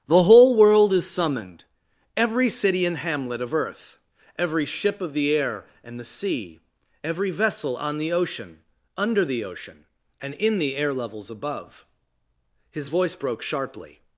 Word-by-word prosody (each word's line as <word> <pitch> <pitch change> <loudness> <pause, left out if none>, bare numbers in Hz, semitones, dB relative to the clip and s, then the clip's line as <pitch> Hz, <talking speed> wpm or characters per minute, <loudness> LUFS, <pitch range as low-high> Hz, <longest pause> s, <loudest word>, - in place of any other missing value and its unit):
the 180 +4 +6
whole 240 +6 +9
world 210 -2 +6
is 185 0 +4
summoned! 130 - -2 0.5
Every 235 +2 +2
city 185 -4 +2
and 175 -1 -3
hamlet 135 -7 -5
of 125 +2 -7
Earth 160 - -5 0.4
every 165 -2 -1
ship 200 +7 -2
of 170 -6 -6
the 150 0 0
air 145 -2 -3 0.2
and 120 0 -13
the 120 - -2
sea 100 - -3 0.4
every 175 +5 -3
vessel 205 - -1
on 150 +3 -5
the 155 +2 -4
ocean, 155 - -3 0.4
under 205 -1 0
the 125 -7 -4
ocean, - - -13 0.4
and 140 0 -8
in 215 +2 0
the 140 -4 -2
air 145 -1 -1
levels 110 -5 -8
above" 140 +6 -10 0.9
His 150 -2 -4
voice 180 +3 -1
broke - - -6
sharply. - - -7
160 Hz, 155 wpm, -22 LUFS, 135-195 Hz, 0.9 s, whole